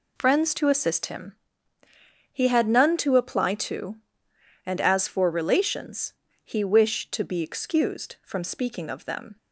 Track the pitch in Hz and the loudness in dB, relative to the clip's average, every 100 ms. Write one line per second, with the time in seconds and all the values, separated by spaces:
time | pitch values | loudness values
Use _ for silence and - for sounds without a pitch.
0 | _ _ 262 294 320 - 285 277 170 160 | _ _ 2 4 0 2 2 2 0 -4
1 | - - - _ _ _ _ _ _ _ | -8 -10 -12 _ _ _ _ _ _ _
2 | _ _ _ - 254 240 220 233 302 339 | _ _ _ 0 2 4 4 4 4 2
3 | 294 254 247 - 180 214 - - - 220 | 2 2 2 -2 -2 -2 -6 -6 -8 -12
4 | _ _ _ _ _ _ - 185 - 190 | _ _ _ _ _ _ -8 0 2 2
5 | - - 180 165 160 302 381 - - - | 0 0 0 2 2 0 0 -6 -10 -10
6 | - _ _ _ _ 214 196 214 220 - | -12 _ _ _ _ -4 4 4 4 -2
7 | - - 165 175 156 - - 311 208 - | -8 -6 -4 -4 -4 -8 -2 0 0 -4
8 | - - _ 190 175 - 247 - 151 139 | -12 -16 _ -6 -6 -4 -6 -4 -8 -8
9 | - - - 202 _ | -8 -10 -10 -20 _